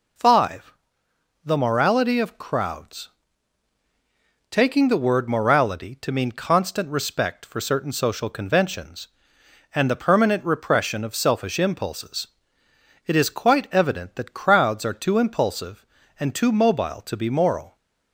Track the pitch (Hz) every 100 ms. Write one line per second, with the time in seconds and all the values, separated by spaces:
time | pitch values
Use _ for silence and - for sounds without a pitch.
0 | _ _ 143 220 98 - - _ _ _
1 | _ _ _ _ 151 151 120 113 156 240
2 | 247 240 226 _ - 127 92 80 - -
3 | - _ _ _ _ _ _ _ _ _
4 | _ _ _ _ _ - 254 285 277 147
5 | 127 127 120 117 110 147 117 90 92 131
6 | - 135 127 - - 175 185 - 160 147
7 | - - 98 - - - - 135 147 127
8 | 123 104 110 - 101 170 185 - 78 85
9 | - _ _ _ _ _ _ 147 135 120
10 | - 196 220 202 185 151 - 127 - 110
11 | 104 - 151 120 98 - 190 180 92 -
12 | - - - _ _ _ _ _ _ _
13 | - 160 139 - 233 277 - 185 160 90
14 | 90 - 120 - - 196 123 110 113 104
15 | - 208 233 - 110 - 87 104 _ _
16 | _ _ 143 - 240 214 226 156 82 87
17 | - 110 113 139 175 85 - _ _ _
18 | _